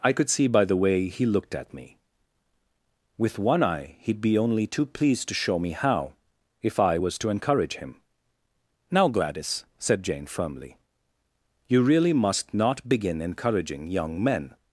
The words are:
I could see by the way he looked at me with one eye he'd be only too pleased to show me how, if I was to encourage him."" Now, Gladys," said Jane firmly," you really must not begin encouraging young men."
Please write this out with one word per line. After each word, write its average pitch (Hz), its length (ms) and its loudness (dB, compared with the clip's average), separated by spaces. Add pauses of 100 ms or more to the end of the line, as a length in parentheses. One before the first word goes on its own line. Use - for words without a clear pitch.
I 131 100 4
could 139 160 0
see 139 180 2
by 107 180 6
the 95 100 2
way 95 320 2
he 107 180 -4
looked 104 280 0
at - 200 -10
me 62 240 -18 (1200)
with 113 200 0
one 127 240 2
eye 78 380 -2
he'd 107 200 -4
be 107 160 2
only 110 300 2
too 147 200 -4
pleased 135 420 -2
to 98 80 -8
show 90 240 -2
me 87 120 -2
how, 80 420 -2 (500)
if 113 160 -2
I 90 180 4
was 87 220 -2
to 110 120 -4
encourage 101 460 -2
him."" 67 220 -14 (960)
Now, 185 180 4
Gladys," 78 560 -4 (120)
said 98 260 2
Jane 73 220 -4
firmly," 69 520 -8 (920)
you 123 160 4
really 165 300 4
must 107 400 0
not 113 340 0
begin 101 340 0
encouraging 82 680 -4
young 85 320 -2
men." 90 320 -4 (180)